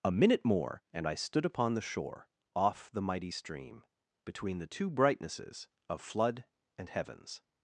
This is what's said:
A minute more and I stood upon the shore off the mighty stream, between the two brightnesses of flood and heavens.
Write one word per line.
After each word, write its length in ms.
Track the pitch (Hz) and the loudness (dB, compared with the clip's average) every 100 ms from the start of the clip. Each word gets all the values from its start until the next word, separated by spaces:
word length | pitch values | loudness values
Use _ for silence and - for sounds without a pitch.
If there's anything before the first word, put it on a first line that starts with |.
A 80 | 98 | 2
minute 320 | 92 214 247 | 6 6 6
more 380 | 120 92 67 - _ | 4 2 2 -6 _
and 160 | 85 78 | -2 -2
I 60 | |
stood 320 | 78 - 151 | -2 0 0
upon 300 | 151 - 117 | 0 0 2
the 60 | 110 | 2
shore 460 | - - 69 - - _ _ | -2 -6 -6 -10 -18 _ _
off 340 | 90 101 - - | 4 4 2 -10
the 120 | 104 | -4
mighty 260 | 95 92 90 | 0 -2 -4
stream, 560 | - - 76 65 113 _ _ _ _ | -8 -8 -10 -10 -16 _ _ _ _
between 340 | - - 101 92 | -12 -4 -4 -2
the 80 | 82 | -6
two 240 | - 196 | -4 -2
brightnesses 800 | 131 139 - 80 - - - - _ - | 4 4 4 -8 -10 -12 -14 -18 _ -8
of 100 | 85 | -8
flood 460 | - 107 117 123 - _ _ - | -4 0 0 0 -14 _ _ -14
and 100 | 92 | -6
heavens. 540 | - - 50 - - _ _ | -4 -6 -10 -16 -18 _ _